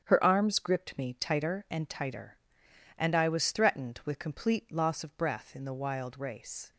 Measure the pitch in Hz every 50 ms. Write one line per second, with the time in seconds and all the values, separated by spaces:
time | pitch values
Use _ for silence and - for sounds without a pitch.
0 | _ - 196 - - 180 185 196 208 214 196 - _ - 180 175 _ - - -
1 | 131 123 123 _ - - 160 151 143 160 185 202 - _ - 160 160 - - -
2 | 143 135 123 110 107 - - _ _ _ _ _ _ _ - - - - - -
3 | 165 165 160 165 160 165 160 165 - - - - 220 208 - - 131 120 - -
4 | - 151 143 _ - 160 139 - - 226 226 208 _ _ - 160 160 160 156 -
5 | - 151 _ - 170 151 117 110 - - - 135 135 135 131 131 139 139 135 131
6 | 127 127 131 131 139 131 110 107 - - - - - - _